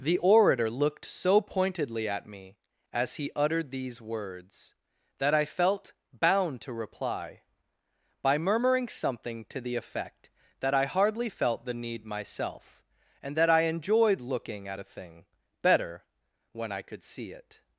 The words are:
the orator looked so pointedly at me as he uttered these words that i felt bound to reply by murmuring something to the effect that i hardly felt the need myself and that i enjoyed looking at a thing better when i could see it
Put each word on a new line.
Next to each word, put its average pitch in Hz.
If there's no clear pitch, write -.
the 160
orator 165
looked 143
so 196
pointedly 143
at 101
me 98
as 123
he 143
uttered 151
these 127
words 98
that 147
i 151
felt 185
bound 165
to 127
reply 107
by 143
murmuring 240
something 120
to -
the 120
effect -
that 135
i 135
hardly 208
felt 123
the 123
need 117
myself 104
and 143
that 165
i 165
enjoyed 185
looking 113
at 98
a 98
thing 85
better 107
when 110
i 98
could -
see 110
it -